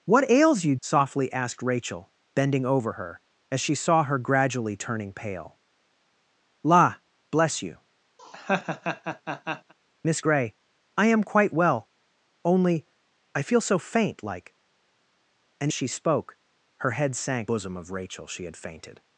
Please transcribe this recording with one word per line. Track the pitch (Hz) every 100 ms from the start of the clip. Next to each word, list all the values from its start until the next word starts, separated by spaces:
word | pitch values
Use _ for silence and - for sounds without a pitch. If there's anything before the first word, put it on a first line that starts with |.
"What | - 240 269
ails | 247 320 247
you?" | 160 131
softly | - 151 139 139 131
asked | 127 123 -
Rachel, | 123 123 - 87 95 _ _
bending | - 139 135 127
over | 135 110
her, | 104 90 85 _ _ _
as | 131
she | -
saw | 143 - 160
her | 139 139
gradually | 120 135 135 123 110 101
turning | - 110 101
pale. | - 110 90 78 _ _ _ _ _ _ _ _ _ _ _
"La! | 147 175 143 - _ _ _
bless | 151 160 -
you. | 87 - _ _ _ _ - - - 190 - 147 170 - 165 - - 139 - 151 _ _ _ _
Miss | 160 156
Gray, | 160 147 117 _ _ _ _ -
I | 214
am | 226
quite | 202 208 208
well | 147 175 120 - _ _ _ _ _
only | 170 185 180 165 _ _ _ _ _
I | 147
feel | - 240
so | - 190
faint | - 226 185 -
like." | 104 90 - _ _ _ _ _ _ _ _ _ _ _
And | 143
she | - 135
spoke, | - 170 139 - - _ _ _ _
her | 135
head | 113 147 123
sank | - 127 104
bosom | 113 95 92
of | 85
Rachel | 95 92 - 80
she | - 87
had | 80
fainted. | 87 80 - - _